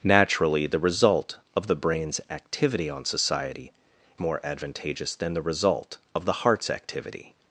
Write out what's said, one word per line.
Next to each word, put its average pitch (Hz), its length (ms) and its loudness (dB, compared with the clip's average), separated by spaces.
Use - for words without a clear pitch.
Naturally 90 600 4
the 78 140 0
result 87 580 2
of 98 120 -2
the 92 80 2
brain's 151 440 -2
activity 131 600 -2
on 139 160 -10
society 135 680 -4
more - 240 -2
advantageous 71 720 -8
than 85 180 -4
the 82 80 -2
result 80 560 0
of 90 120 -2
the 95 60 2
heart's - 360 2
activity. - 680 -8